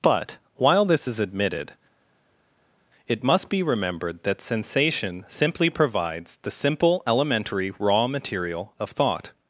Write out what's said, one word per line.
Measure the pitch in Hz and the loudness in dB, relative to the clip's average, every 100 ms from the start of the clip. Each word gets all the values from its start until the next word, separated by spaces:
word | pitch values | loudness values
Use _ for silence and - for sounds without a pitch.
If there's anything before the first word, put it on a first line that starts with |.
But, | 160 104 - - _ | 4 2 -2 -14 _
while | - 127 185 | 0 2 4
this | 202 156 - | 4 2 0
is | 110 | -4
admitted, | 98 98 101 82 73 - _ _ _ _ _ _ _ _ _ _ _ _ - | -4 -2 -2 -2 -10 -16 _ _ _ _ _ _ _ _ _ _ _ _ -4
it | 113 | 0
must | 123 185 - | 2 2 2
be | 196 | -2
remembered | 165 117 92 85 85 85 | 0 0 -2 -2 -6 -4
that | 98 98 | -4 -4
sensation | - 113 107 135 151 - 101 90 95 | -2 -4 0 0 2 0 -6 -8 -12
simply | - 151 - 165 | 0 0 2 -2
provides | 160 147 101 85 82 82 - | 2 0 2 -2 -6 -12 -10
the | 104 | -10
simple, | - 143 151 170 180 - | -2 -2 4 2 2 2
elementary, | 117 147 117 104 98 95 92 | 2 2 0 -2 -4 -4 0
raw | 101 104 123 | 2 4 2
material | 139 - 98 87 85 98 _ | -4 -6 -4 -4 -6 -8 _
of | 107 | -8
thought. | - 135 87 - _ | 0 0 0 -8 _